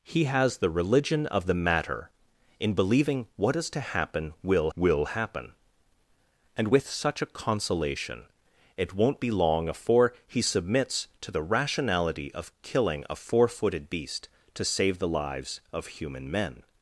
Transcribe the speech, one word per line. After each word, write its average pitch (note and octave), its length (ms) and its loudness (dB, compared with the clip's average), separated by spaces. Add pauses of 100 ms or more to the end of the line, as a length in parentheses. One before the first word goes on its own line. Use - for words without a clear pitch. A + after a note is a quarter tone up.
He E3 220 0
has C3 320 0
the F#2+ 120 2
religion B2+ 580 2
of F#2+ 180 -2
the F2+ 80 2
matter, E2+ 560 0 (500)
in G#2+ 140 0
believing A#2+ 640 2
what A#2+ 200 2
is E3 160 -4
to - 80 -6
happen D#2+ 540 -4 (100)
will E2+ 320 2
will D#2 300 4
happen; G#2 480 -6 (1000)
and A2 140 0
with C3 220 2
such - 320 -4
a D3+ 60 -2
consolation, D#2+ 960 -4 (520)
it F2+ 160 -4
won't A2+ 260 2
be B2 120 -2
long E2 380 2
afore A#2+ 440 4 (140)
he B2 140 -2
submits A2 680 -2 (140)
to - 100 -12
the D#2+ 120 -2
rationality F2 880 0
of - 180 -10 (120)
killing E2+ 460 0
a D2+ 60 -6
four A#2 320 4
footed F2 420 -2
beast - 400 -8 (260)
to G2+ 100 -4
save F#2+ 340 0
the F2+ 100 -2
lives C#2+ 520 -4 (120)
of E2+ 140 -6
human C2+ 440 -10
men. E2+ 320 -4 (200)